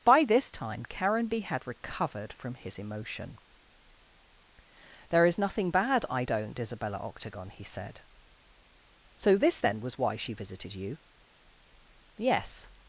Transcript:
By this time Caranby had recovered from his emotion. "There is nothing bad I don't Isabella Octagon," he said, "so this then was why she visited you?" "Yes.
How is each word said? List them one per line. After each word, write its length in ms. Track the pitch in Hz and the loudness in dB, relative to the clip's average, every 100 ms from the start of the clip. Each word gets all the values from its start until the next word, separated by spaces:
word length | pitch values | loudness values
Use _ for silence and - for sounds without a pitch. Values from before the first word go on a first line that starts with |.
By 200 | - 285 | 8 6
this 260 | 254 226 - | 8 4 4
time 340 | - 113 113 120 | 0 -6 -8 -8
Caranby 540 | - 190 226 226 226 | -2 0 0 0 -4
had 240 | 196 135 - | -2 -4 -4
recovered 680 | 120 - - 165 107 107 | -10 -10 -4 -4 -4 -10
from 220 | - 127 | -10 -10
his 240 | 123 95 - | -8 -8 -8
emotion. 580 | 104 107 107 - 92 - - - _ - - - - - _ - _ - - - - - - | -6 -8 -8 -10 -10 -14 -20 -20 _ -20 -20 -20 -20 -20 _ -20 _ -20 -20 -20 -20 -20 2
"There 180 | 170 175 | 6 6
is 100 | 175 | 4
nothing 320 | 202 - 180 | -2 0 2
bad 380 | 185 233 262 - | 2 2 0 0
I 140 | 127 | -2
don't 400 | 123 113 107 123 | 0 -2 -2 -6
Isabella 380 | 117 113 110 101 | -6 -4 -6 -6
Octagon," 500 | 104 - 110 101 92 | -8 -8 -10 -8 -14
he 160 | - | -12
said, 380 | 101 - 98 - - - - - - - _ - - - - - | -10 -8 -10 -14 -20 -20 -20 -20 -20 -20 _ -20 -20 -20 -20 -2
"so 220 | 214 196 | 2 4
this 240 | 302 - | 4 4
then 180 | 110 107 | 2 -2
was 180 | 123 - | -6 -2
why 200 | 117 110 | -2 -2
she 160 | - | -6
visited 420 | 107 98 95 95 | -8 -8 -10 -10
you?" 240 | 98 98 143 _ - - _ - - - - - - - - | -8 -8 -8 _ -20 -20 _ -20 -20 -20 -20 -20 -20 -20 -2
"Yes. 500 | 240 165 - - - - | 2 2 0 -4 -8 -10